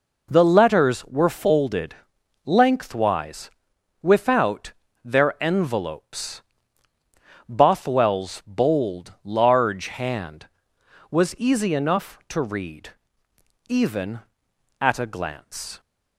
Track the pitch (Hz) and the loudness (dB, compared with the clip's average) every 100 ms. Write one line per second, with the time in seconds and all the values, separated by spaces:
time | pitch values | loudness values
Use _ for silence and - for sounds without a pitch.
0 | _ _ _ 156 175 185 226 202 135 117 | _ _ _ 4 6 6 6 4 2 0
1 | - 131 170 - 151 156 135 98 80 - | -6 0 0 0 0 2 0 -4 -6 -14
2 | _ _ _ _ - 196 254 254 - 117 | _ _ _ _ 0 4 4 2 -6 -2
3 | 107 87 76 - - _ _ _ _ _ | 0 0 -6 -16 -20 _ _ _ _ _
4 | 160 202 - 254 110 - - _ _ _ | 2 2 4 0 0 -2 -14 _ _ _
5 | 123 135 143 - 151 196 156 113 85 78 | -2 2 2 0 -2 -2 -2 -4 -6 -10
6 | _ - - - _ _ _ _ _ _ | _ -14 -14 -16 _ _ _ _ _ _
7 | _ _ _ - - 117 147 185 151 127 | _ _ _ -20 -14 4 4 4 -2 2
8 | 113 98 95 - - 92 131 160 110 90 | 2 0 -6 -14 -14 -2 0 0 -2 -8
9 | 87 _ 101 110 120 127 113 98 - - | -16 _ -6 0 4 4 0 -4 -12 -8
10 | 127 120 85 78 - _ _ _ _ - | -6 -6 -10 -16 -20 _ _ _ _ -20
11 | _ 156 180 - 240 254 202 147 143 190 | _ -2 -2 -2 -2 0 0 -2 -2 -2
12 | - - _ 165 120 104 87 78 - _ | -6 -20 _ -6 -4 -6 -8 -14 -20 _
13 | _ _ _ _ _ _ _ 247 208 110 | _ _ _ _ _ _ _ -2 0 -2
14 | 92 113 _ _ _ _ _ _ 131 120 | -8 -10 _ _ _ _ _ _ 0 0
15 | 117 92 82 73 _ - - - _ _ | -8 -6 -8 -8 _ -16 -16 -18 _ _
16 | _ | _